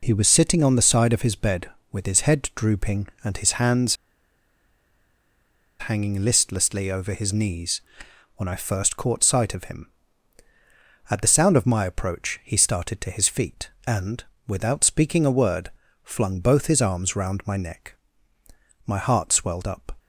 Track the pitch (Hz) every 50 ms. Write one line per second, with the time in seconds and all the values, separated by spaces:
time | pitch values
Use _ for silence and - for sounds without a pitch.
0 | - - 110 101 104 - - - 165 - - 170 147 135 131 120 - - - 117
1 | 117 117 117 - - 120 98 - - 107 95 87 - - - _ _ _ - 98
2 | - 98 92 - - 147 156 143 - - _ - 110 107 107 - - - 101 101
3 | 98 - _ _ - 107 92 - - - - - 120 120 123 123 123 117 - -
4 | _ _ _ _ _ _ _ _ _ _ _ _ _ _ _ _ _ _ _ _
5 | _ _ _ _ _ _ _ _ _ _ _ _ _ _ _ _ - - 113 104
6 | 104 101 101 95 98 117 120 - - - - 95 - - - 101 98 95 95 95
7 | 92 101 98 - 107 92 101 107 107 101 85 85 87 - - - _ _ _ -
8 | - - _ _ _ _ _ - 107 101 101 - - - 104 95 98 - - -
9 | - 127 117 - - - - 127 113 - - 95 - - - - - _ _ _
10 | _ _ _ _ _ _ _ - _ _ _ _ _ _ _ _ _ _ _ _
11 | _ - 110 101 - - - - 165 202 180 127 - 123 117 110 98 92 - -
12 | - 92 82 - - - - - _ - 110 98 - - 117 90 85 - 107 -
13 | - - - - - - - - 113 76 - - - - _ _ - - 117 101
14 | 92 98 117 - - - _ _ _ - 101 90 92 113 139 147 - - - -
15 | 156 147 - 170 156 139 127 131 123 95 85 87 92 - - _ _ _ _ _
16 | _ - - - 113 92 95 90 85 120 139 143 - - 160 - 123 98 92 87
17 | 92 - - 104 95 92 95 92 - - 98 98 90 82 82 _ _ - - _
18 | _ _ _ _ _ _ _ _ _ - - _ _ _ _ _ _ - 104 98
19 | - 131 123 104 80 _ - - - 95 85 87 - 107 92 - _ - - -
20 | _